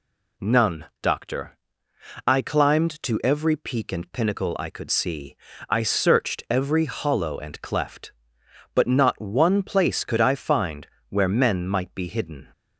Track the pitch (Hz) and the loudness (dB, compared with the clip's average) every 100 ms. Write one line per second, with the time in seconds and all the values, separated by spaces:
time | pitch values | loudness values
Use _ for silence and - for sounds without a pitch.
0 | _ _ _ _ 101 123 107 80 - _ | _ _ _ _ 2 4 4 0 -10 _
1 | 92 78 - 71 67 _ _ _ _ _ | 0 0 -4 -8 -8 _ _ _ _ _
2 | - - - 135 117 151 143 151 165 - | -18 -4 0 0 2 2 4 4 0 -2
3 | - 110 123 147 156 151 - 120 107 87 | -4 0 2 2 0 -2 -2 -6 -4 -6
4 | 87 - 110 101 92 82 82 - 85 - | -6 -2 -2 0 -2 -2 -6 -8 -6 -4
5 | 95 76 71 _ - - - 113 113 - | -2 -6 -8 _ -20 -20 -4 -2 0 0
6 | 175 139 - - - 131 139 156 151 - | 4 4 2 -10 -2 -2 2 0 0 -2
7 | 147 120 82 73 78 - - 95 71 - | 0 0 0 -4 -8 -12 -4 -4 -4 -10
8 | - _ _ _ _ - - - - 131 | -20 _ _ _ _ -20 -2 0 2 4
9 | 131 - 104 110 170 196 190 196 160 - | 2 0 -4 2 2 2 0 0 0 -2
10 | - 110 113 139 - 139 87 73 - _ | -2 0 2 0 0 0 0 -6 -14 _
11 | _ 98 92 107 127 92 90 98 90 - | _ 0 2 2 2 0 0 -2 -4 -6
12 | 87 113 82 71 65 _ _ | -4 -4 -6 -10 -16 _ _